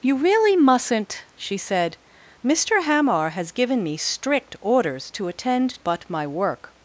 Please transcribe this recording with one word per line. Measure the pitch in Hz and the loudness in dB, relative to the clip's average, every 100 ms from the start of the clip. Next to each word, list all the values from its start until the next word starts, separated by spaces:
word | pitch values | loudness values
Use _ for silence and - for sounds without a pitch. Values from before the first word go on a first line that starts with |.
"You | 254 | 0
really | 269 339 440 427 | 2 4 4 4
mustn't," | 370 269 247 - 226 202 - - | 6 6 4 2 -2 -2 -10 -16
she | - - 196 | -16 -8 -8
said. | - 190 170 - _ - - - | -2 0 0 -4 _ -20 -20 -6
"Mister | 247 311 - 427 | -2 0 2 0
Hamar | 311 302 285 170 156 | 2 2 2 2 -2
has | 165 165 | -4 -8
given | - 247 254 | -2 0 0
me | 165 151 | -2 -4
strict | - - 269 285 - - | -6 -4 -2 -2 -4 -8
orders | 196 254 175 131 - | 0 2 0 -6 -12
to | - 180 | -8 -8
attend | 175 254 254 254 - | -4 -2 0 0 -2
but | - 170 - | -4 -4 -4
my | 160 147 | -6 -6
work." | 151 190 127 - _ | -2 -2 -4 -12 _